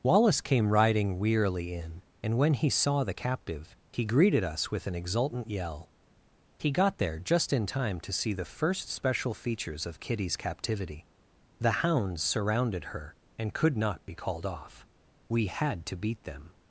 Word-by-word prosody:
Wallace 210 +1 +6
came 115 -7 +3
riding 105 -3 +4
wearily 95 -5 +1
in, 85 0 -9 0.2
and 110 +1 0
when 145 +4 +5
he 145 +1 +1
saw 140 -1 +4
the - - -3
captive, 85 - -5
he 120 - -1
greeted 125 - +5
us 80 -4 -2
with - - -4
an 95 - -3
exultant 115 +8 -1
yell. 80 -6 -6 0.6
He 150 - 0
got 190 +7 +3
there 80 -1 -1
just 165 - +2
in 115 -7 +2
time 110 -6 -2
to 85 - -10
see 105 +3 +1
the 90 -3 -6
first 175 +5 -1
special 130 -3 -1
features 85 -10 -4
of 85 -2 -9
Kitty's 100 -8 -2
captivity. 95 -7 -4 0.5
The - - +3
hounds 100 - +1
surrounded 110 -1 +1
her, - - -10 0.2
and 110 -1 -4
could 160 -6 +2
not 105 -5 -1
be - - -10
called - - -5
off. - - -9 0.4
We 115 -1 +2
had 100 - -2
to 95 - -5
beat 110 +4 -4
them. 75 +5 -12
105 Hz, 170 wpm, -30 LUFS, 90-125 Hz, 0.6 s, Wallace